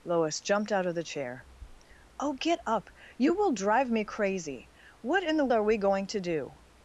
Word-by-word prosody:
Lois 165 -3 0
jumped 205 +1 0
out 190 -3 +1
of 175 - -2
the 170 - -3
chair. 140 -5 -8 0.7
"Oh, 285 +3 -1
get 325 +5 0
up. 220 -5 -1 0.3
You 295 +8 +4
will 405 -1 +3
drive 225 +3 +2
me 220 -2 +2
crazy. 190 - -4 0.3
What 325 +12 +2
in 315 -3 +1
the 270 -4 +3
are 220 -3 +4
we 220 +2 +4
going 195 -1 +1
to 210 - -3
do 175 -5 -4
210 Hz, 195 wpm, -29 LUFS, 175-260 Hz, 0.7 s, You